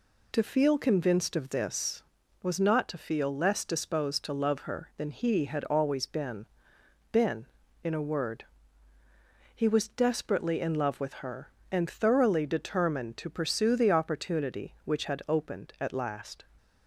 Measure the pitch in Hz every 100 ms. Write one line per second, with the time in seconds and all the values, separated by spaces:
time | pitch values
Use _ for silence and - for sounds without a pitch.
0 | _ _ _ - 214 262 285 294 277 190
1 | 180 180 - 170 131 135 104 - - -
2 | _ _ _ _ 185 175 196 226 - 175
3 | - 156 139 139 175 208 - 160 - 160
4 | 147 143 - 143 143 139 - 95 - -
5 | 151 - 240 202 143 151 - 151 151 135
6 | - 156 139 107 113 _ _ _ _ _
7 | _ 226 220 113 - _ _ _ 170 156
8 | 147 151 120 113 - _ _ _ - -
9 | _ _ _ _ - - 226 214 - -
10 | 247 240 - 202 170 165 160 156 143 143
11 | 135 - 131 120 139 _ - 185 170 -
12 | 220 262 240 165 147 160 - 190 175 143
13 | 117 113 160 - 156 - 220 240 226 165
14 | - 151 - 165 139 101 101 - - 151
15 | - 139 - 156 - 95 113 - 139 131
16 | 120 107 - - - - _ _